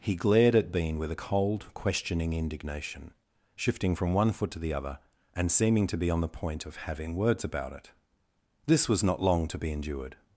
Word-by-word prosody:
He 100 Hz, -4 st, -1 dB
glared 110 Hz, +6 st, +6 dB
at 110 Hz, -, +4 dB
Bean 80 Hz, -3 st, -1 dB
with 80 Hz, 0 st, -4 dB
a -, -, -3 dB
cold, 100 Hz, +4 st, -1 dB
questioning 80 Hz, -1 st, -2 dB
indignation, 75 Hz, -2 st, -6 dB, 0.4 s
shifting 90 Hz, -2 st, -1 dB
from 85 Hz, +2 st, -1 dB
one 105 Hz, +3 st, +4 dB
foot 105 Hz, -1 st, -4 dB
to 80 Hz, -, -9 dB
the 80 Hz, -1 st, -3 dB
other, 70 Hz, -1 st, -6 dB, 0.3 s
and 90 Hz, 0 st, -1 dB
seeming 110 Hz, 0 st, +4 dB
to 85 Hz, -, -3 dB
be 85 Hz, 0 st, 0 dB
on 85 Hz, -1 st, +1 dB
the 80 Hz, -, -1 dB
point 80 Hz, -1 st, -7 dB
of 75 Hz, -, -13 dB
having 80 Hz, +2 st, -7 dB
words 110 Hz, +4 st, +1 dB
about 65 Hz, 0 st, -5 dB
it. 70 Hz, -, -17 dB, 0.8 s
This 160 Hz, -1 st, +5 dB
was 110 Hz, -3 st, +3 dB
not 95 Hz, -3 st, +1 dB
long 85 Hz, -4 st, +2 dB
to -, -, -7 dB
be 80 Hz, -2 st, -4 dB
endured. 70 Hz, -3 st, -7 dB
85 Hz, 205 wpm, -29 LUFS, 80-100 Hz, 0.8 s, glared